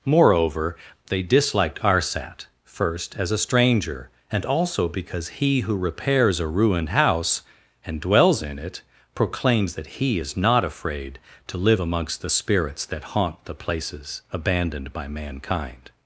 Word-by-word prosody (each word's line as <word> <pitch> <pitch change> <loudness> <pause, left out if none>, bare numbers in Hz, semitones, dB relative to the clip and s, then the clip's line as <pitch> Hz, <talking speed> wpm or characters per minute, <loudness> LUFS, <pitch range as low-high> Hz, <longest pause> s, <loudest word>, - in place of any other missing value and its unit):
Moreover, 85 - +4 0.3
they 95 -1 -1
disliked 100 - +2
Arsat, - - 0 0.2
first 85 +1 -4
as 95 -1 -2
a 110 - +1
stranger, 120 -1 +2 0.2
and - - -1
also 165 - 0
because 85 -1 -7
he 140 -2 +2
who 110 -3 -2
repairs 100 +3 +1
a 85 - -2
ruined 90 -1 +1
house, 85 0 +3 0.4
and 80 -1 -6
dwells - - +5
in 70 -2 -7
it, 85 +6 -9 0.3
proclaims 110 -9 +1
that 80 +9 -11
he 130 -9 +1
is 75 -3 -6
not 115 +6 +4
afraid 70 -2 -7 0.3
to - - -6
live 105 +1 +4
amongst 85 -2 -3
the - - -5
spirits - - +1
that - - -9
haunt - - -1
the - - -9
places 80 -3 -6
abandoned 85 -6 -2
by 80 -4 -7
mankind. 75 -2 -7
85 Hz, 145 wpm, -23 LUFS, 80-110 Hz, 0.4 s, dwells